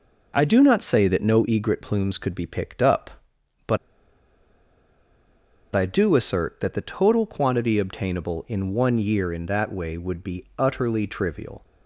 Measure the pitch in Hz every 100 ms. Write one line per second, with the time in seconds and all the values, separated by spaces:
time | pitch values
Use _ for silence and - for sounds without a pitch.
0 | _ _ _ - 147 226 285 226 - 117
1 | 98 92 107 110 110 110 107 - - 104
2 | 98 95 101 90 85 - - - 131 -
3 | - - _ _ _ _ - 107 _ _
4 | _ _ _ _ _ _ _ _ _ _
5 | _ _ _ _ _ _ _ 98 95 196
6 | 208 143 - 90 80 _ 101 - - -
7 | 196 233 214 - 139 123 113 107 95 -
8 | 95 90 85 82 - 104 98 104 127 120
9 | 104 104 90 85 85 101 107 95 82 85
10 | 90 87 92 90 - - 135 - 120 110
11 | 104 - 90 - - - _ _